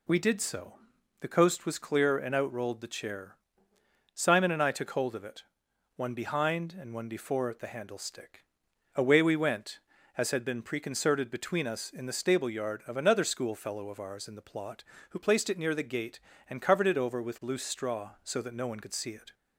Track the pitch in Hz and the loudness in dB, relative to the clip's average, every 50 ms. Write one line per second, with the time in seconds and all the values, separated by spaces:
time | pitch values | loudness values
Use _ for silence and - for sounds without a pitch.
0 | _ - 165 175 170 214 226 196 - - - 95 92 101 - - - _ _ _ | _ 2 2 4 4 2 2 2 -2 -6 -6 -8 -10 -12 -18 -20 -20 _ _ _
1 | _ _ _ _ - 131 - 175 170 180 175 - - 165 151 - - - 151 143 | _ _ _ _ -12 0 6 6 6 6 4 -2 -4 -6 -6 -6 -6 0 2 4
2 | 143 143 135 135 135 127 135 139 139 139 127 123 123 120 120 113 117 117 - - | 4 4 2 0 0 0 0 0 0 0 -2 -2 -2 -2 -2 -4 -8 -10 -10 -8
3 | - 107 101 98 95 95 - _ _ _ _ _ _ _ _ _ _ _ _ _ | -6 -6 -6 -6 -10 -14 -20 _ _ _ _ _ _ _ _ _ _ _ _ _
4 | _ _ _ - - 180 170 185 185 180 165 156 151 139 127 - 135 - - 139 | _ _ _ 0 4 6 6 6 6 4 4 4 2 2 2 -2 -8 -4 -2 -2
5 | 131 127 113 104 95 - - - - _ _ _ _ _ _ _ _ _ _ - | -2 -2 -4 -8 -12 -12 -16 -16 -20 _ _ _ _ _ _ _ _ _ _ -4
6 | 127 123 120 120 113 - 147 147 151 156 165 170 170 165 170 190 147 117 113 113 | -4 -4 -2 -4 -4 -2 0 2 2 2 2 0 -4 -6 -10 -12 -12 -10 -8 -8
7 | 113 113 113 107 - - 139 131 127 120 113 _ - - - 113 104 98 101 95 | -8 -6 -8 -10 -4 -2 0 0 0 -2 -4 _ -10 -10 -8 -10 -10 -12 -12 -10
8 | - - - - - - - - _ _ _ _ _ _ _ _ _ _ _ - | -10 -12 -12 -14 -20 -20 -20 -20 _ _ _ _ _ _ _ _ _ _ _ 2
9 | 127 127 147 156 160 165 160 156 156 151 117 104 107 - - - _ _ _ _ | 6 8 8 8 8 6 4 4 2 0 0 -2 -6 -14 -16 -16 _ _ _ _
10 | _ _ _ - 123 - - 127 120 131 123 117 113 - 156 147 - 147 131 - | _ _ _ -2 0 0 0 -2 -2 -2 -4 -4 -4 -6 -6 -6 -4 -4 -6 0
11 | - 156 147 139 135 120 127 123 - - 180 170 147 117 110 - - - - 185 | 2 2 2 2 0 -4 -4 -8 -6 -2 -2 -2 0 -2 -4 -6 -8 -10 -10 -10
12 | 127 127 123 - - 180 185 170 139 120 110 107 107 107 107 107 - - 120 131 | -8 -6 -6 -2 4 4 4 4 4 0 -2 -2 -4 -4 -4 -6 -8 -8 -6 2
13 | 147 190 226 214 160 - - - 135 113 107 - - 110 104 104 101 101 101 104 | 4 4 4 4 2 -2 -2 -2 -2 -2 -2 -4 -6 -6 -6 -6 -8 -8 -8 -10
14 | 101 95 101 101 - - 107 101 _ - - 107 98 107 120 - - - - - | -10 -10 -10 -12 -12 -12 -14 -16 _ -10 -10 -8 -8 -8 -12 -14 -20 -20 -20 -20
15 | - _ - 180 - - 214 220 - - 190 180 160 160 156 151 143 120 123 120 | -20 _ -12 -2 4 4 4 4 4 0 -2 0 0 0 0 0 -2 -2 -4 -4
16 | 113 120 - - _ - - - - - 131 131 - - 190 190 196 190 180 143 | -4 -4 -10 -18 _ -20 -20 -20 -14 -12 -12 -2 6 6 6 6 6 2 2 2
17 | 127 120 120 123 117 117 113 - - 120 135 - - - - - 135 127 117 107 | 0 0 0 -2 -4 -4 -6 -6 -4 -4 -4 -4 -4 -6 -6 -4 -2 -2 -2 -4
18 | 101 101 - _ _ - - 131 113 123 120 117 127 123 110 107 104 104 - - | -6 -10 -14 _ _ -6 -4 -4 -4 -4 -4 -4 -4 -4 -4 -8 -10 -8 -8 -6
19 | - 120 107 107 - - - _ _ _ _ | -6 -8 -10 -12 -18 -20 -20 _ _ _ _